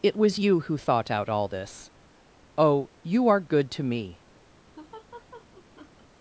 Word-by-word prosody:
"It 205 - +3
was 210 -1 +2
you 200 -4 +3
who 155 0 -4
thought 115 -3 -1
out 105 -1 -2
all 105 -2 -2
this; 95 0 -11 0.7
oh, 145 -3 +3
you 230 +8 +2
are 200 -1 +5
good 145 -6 0
to 155 - -7
me." 110 -9 -6
145 Hz, 135 wpm, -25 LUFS, -, 0.7 s, are